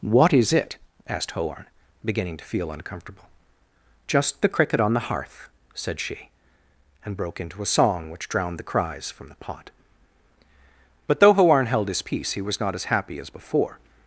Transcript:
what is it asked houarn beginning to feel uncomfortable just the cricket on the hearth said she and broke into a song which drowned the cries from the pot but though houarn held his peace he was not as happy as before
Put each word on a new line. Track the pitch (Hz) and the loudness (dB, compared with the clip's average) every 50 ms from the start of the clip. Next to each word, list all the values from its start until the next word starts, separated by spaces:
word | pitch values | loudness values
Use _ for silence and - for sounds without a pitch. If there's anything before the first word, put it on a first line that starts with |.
what | - 104 110 123 151 175 156 | 0 4 6 6 6 8 6
is | 131 110 - | 4 4 4
it | 160 160 - - - _ - _ _ _ _ | 2 0 0 -2 -12 _ -18 _ _ _ _
asked | - 110 80 - - | -8 -6 -6 -6 -6
houarn | - 98 85 78 71 - - _ _ _ _ _ _ _ - | -4 -6 -6 -6 -6 -10 -16 _ _ _ _ _ _ _ -4
beginning | 107 104 110 95 90 80 | -2 -2 -2 -4 -4 -6
to | 80 - | -10 -10
feel | - - 101 87 80 | -6 -4 -4 -4 -4
uncomfortable | 78 76 - - 92 87 - - 98 - - - _ _ _ _ _ _ _ _ _ _ _ _ _ _ _ | -6 -10 -10 -10 -10 -10 -12 -14 -18 -18 -20 -20 _ _ _ _ _ _ _ _ _ _ _ _ _ _ _
just | - - 139 143 - - _ | 0 2 2 2 2 -2 _
the | - 190 | -2 0
cricket | - - 151 - - 123 | 2 2 2 2 2 2
on | 107 104 113 | 2 2 2
the | 120 | 0
hearth | - - 98 71 - - - - - - _ _ _ _ _ | 0 -2 -6 -6 -6 -8 -14 -20 -20 -20 _ _ _ _ _
said | - - - 80 78 | -8 -6 -6 -6 -6
she | - - - - - _ _ _ _ _ _ _ _ _ _ _ _ _ _ _ - | -6 -8 -8 -10 -14 _ _ _ _ _ _ _ _ _ _ _ _ _ _ _ -10
and | 107 101 | -8 -4
broke | 92 92 85 - - | -4 -4 -6 -4 -8
into | 90 85 80 101 | -10 -10 -8 -8
a | 101 | -4
song | - - - 135 110 92 85 80 80 | 0 4 4 4 4 2 -2 -6 -10
which | 82 - - | -10 -10 -10
drowned | - - 104 90 87 87 | -4 -2 -2 -2 -2 -6
the | - - | -6 -8
cries | - - 113 87 80 76 69 - - | -2 0 0 0 0 -6 -10 -12 -12
from | - - - 69 | -12 -14 -18 -18
the | - | -18
pot | _ - - 82 - - - _ _ _ _ _ _ _ _ _ _ _ _ _ _ _ _ _ _ - _ _ _ _ _ _ _ _ | _ -12 -12 -12 -12 -14 -20 _ _ _ _ _ _ _ _ _ _ _ _ _ _ _ _ _ _ -20 _ _ _ _ _ _ _ _
but | - 147 - | -2 4 6
though | 202 208 196 | 8 8 8
houarn | 190 185 170 151 135 127 | 8 6 6 6 4 4
held | 110 127 113 104 | 2 0 0 0
his | 92 90 - | 0 -4 -6
peace | - - 127 - - - | -4 -4 -6 -4 -4 -6
he | - 104 | -6 -4
was | 98 104 101 - | -4 -4 -4 -2
not | 110 98 92 | -4 -4 -4
as | 92 - | -6 -4
happy | - 117 104 92 - 82 71 | -2 -2 -2 -2 -4 -10 -12
as | 69 | -12
before | - - 78 - - - 151 101 - - - _ _ _ _ _ | -12 -16 -18 -10 -2 0 0 0 0 -4 -18 _ _ _ _ _